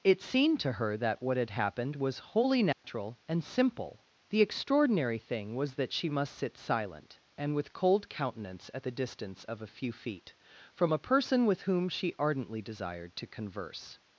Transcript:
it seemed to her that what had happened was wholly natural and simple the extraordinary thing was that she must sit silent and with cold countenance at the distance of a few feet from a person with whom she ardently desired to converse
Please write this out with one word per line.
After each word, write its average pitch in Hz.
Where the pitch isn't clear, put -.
it 190
seemed 285
to 135
her 107
that 110
what 127
had 120
happened 120
was 135
wholly 247
natural 120
and 165
simple -
the 214
extraordinary 208
thing 110
was 131
that 135
she -
must 143
sit -
silent 101
and 147
with 147
cold 190
countenance 107
at 135
the 131
distance 120
of 110
a 107
few 123
feet -
from 160
a 151
person 254
with 196
whom 180
she -
ardently 135
desired 87
to 113
converse 98